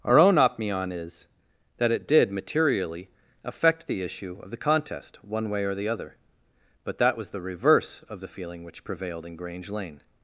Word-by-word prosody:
Our 125 - +6
own 190 +5 +9
opmion 110 - +2
is, 85 -1 -9 0.5
that 120 -1 +2
it - - -1
did 150 -9 +6
materially 95 - 0 0.3
affect 165 0 +2
the 95 - -2
issue 90 +1 -7
of 95 - -15
the 115 - -7
contest 150 - -1
one 110 +1 -4
way 105 -1 -1
or 100 0 -1
the 100 +2 -3
other; 115 0 -5 0.7
but - - -6
that - - +3
was - - -8
the 100 - -7
reverse 90 -1 +2
of - - -9
the - - -9
feeling 85 -1 -10
which 85 - -14
prevailed 85 -2 -7
in 85 0 -11
Grange 90 +2 -9
Lane. 95 -8 -7
100 Hz, 190 wpm, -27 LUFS, 90-115 Hz, 0.7 s, own